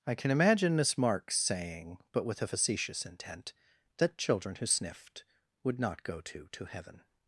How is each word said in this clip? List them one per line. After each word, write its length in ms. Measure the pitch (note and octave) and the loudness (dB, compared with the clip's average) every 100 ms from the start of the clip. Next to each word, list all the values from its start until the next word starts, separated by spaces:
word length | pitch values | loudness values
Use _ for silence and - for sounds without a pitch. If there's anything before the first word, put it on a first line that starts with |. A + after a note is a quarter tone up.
| - | -4
I 80 | |
can 160 | A#2 C#3 | -2 2
imagine 440 | C#3 F#3 G#3 F3+ | 6 6 6 4
Miss 220 | D#3+ C#3 - | 4 2 4
Marks 400 | B2 F#2+ - - | 2 2 0 -2
saying, 600 | - F#2 F2 E2 E2 F2+ _ | 0 -2 -4 -10 -12 -16 _
but 140 | A#2+ | -2
with 160 | G#2+ G#2+ | 0 -2
a 60 | |
facetious 600 | A2 - - G2+ - - | -2 0 0 0 -2 -6
intent, 480 | - F2 - E2 - _ _ _ _ - | -10 -12 -12 -12 -14 _ _ _ _ 0
that 200 | E3+ - | 0 2
children 380 | - G#2 G2 | 2 2 0
who 100 | F#2 | -6
sniffed 600 | A#2 - F2 - - - - _ _ _ | 0 0 0 -10 -18 -20 -20 _ _ _
would 120 | C3 B2 | -4 -2
not 280 | A#2 E2 | -2 -2
go 160 | - E2 | -8 -8
to 260 | - - - | -10 -14 -14
to 160 | - | -14
heaven. 380 | F2+ F2+ E2 - _ _ | -10 -10 -12 -20 _ _